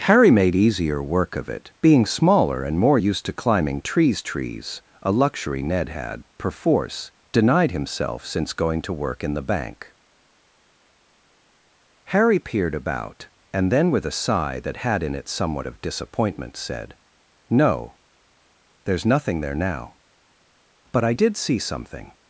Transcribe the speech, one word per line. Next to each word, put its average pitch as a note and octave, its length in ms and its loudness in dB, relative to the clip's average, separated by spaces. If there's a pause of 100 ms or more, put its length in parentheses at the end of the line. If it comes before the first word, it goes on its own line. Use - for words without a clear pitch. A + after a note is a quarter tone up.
Harry A3 260 8
made F#2+ 240 6
easier F2+ 480 2
work E2 320 0
of B1+ 120 -6
it, - 220 -10 (100)
being C#3+ 280 6
smaller A#2 560 2
and D2+ 160 -2
more C3 180 4
used G2+ 300 0
to G2 80 -4
climbing D2+ 480 0
trees D3 420 0
trees, A#1 580 -8 (220)
a G2 80 0
luxury G#2 500 -2
Ned D#2 280 -2
had, B1 340 -10 (160)
perforce, - 720 -2 (220)
denied C3 400 4
himself C2+ 520 -6
since - 280 -4
going E2 300 0
to F#2+ 100 -8
work C#2+ 320 -6
in D2 100 -2
the D2 80 -6
bank. C2 500 -6 (2000)
Harry G#3+ 340 2
peered F2 380 -2
about, C2 500 -6 (260)
and F#2 200 2
then, E3 180 4
with G#2+ 160 0
a C#2+ 60 -4
sigh D2+ 480 -2
that D2+ 260 -8
had G2+ 160 0
in C#2+ 140 -4
it C#2 100 -10
somewhat D2 400 -4
of B1+ 140 -12
disappointment, - 720 -4
said: A1+ 400 -10 (560)
"No; G#2+ 460 2 (880)
there's F#2 200 -2
nothing A2 360 0
there C#2+ 160 -6
now. D#2 400 -4 (960)
But A#2 140 0
I A#2 80 2
did G#3 260 0
see B2 200 -2
something." A#1+ 580 -10 (140)